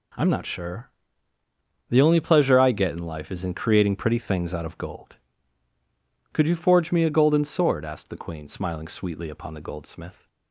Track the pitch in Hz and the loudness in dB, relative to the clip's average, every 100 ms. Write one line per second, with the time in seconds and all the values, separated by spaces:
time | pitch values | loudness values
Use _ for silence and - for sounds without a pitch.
0 | _ - 170 107 - - 87 95 - _ | _ -2 0 0 -4 -8 -8 -8 -12 _
1 | _ _ _ _ _ _ _ _ _ 123 | _ _ _ _ _ _ _ _ _ 4
2 | 151 170 156 156 131 127 131 101 92 82 | 6 4 4 4 6 6 6 2 -2 -2
3 | 85 80 78 90 92 87 - 107 104 98 | -6 -8 -8 -6 -4 -4 2 4 4 0
4 | 113 120 - 92 85 85 82 - 80 78 | 0 -2 0 -2 -2 -4 -6 -8 -10 -10
5 | - - _ _ _ _ _ _ _ _ | -16 -20 _ _ _ _ _ _ _ _
6 | _ _ _ - 151 170 - 180 160 170 | _ _ _ -2 0 0 4 4 4 0
7 | 165 151 151 147 147 - 170 82 78 78 | 2 2 2 2 0 -2 -2 -2 -6 -10
8 | - 82 - 80 73 - 92 80 82 - | -12 -12 -8 -10 -10 -6 -4 -4 -8 -8
9 | 92 80 82 76 85 78 76 76 - - | -8 -6 -8 -8 -10 -10 -10 -10 -12 -14
10 | 85 - _ _ _ | -14 -16 _ _ _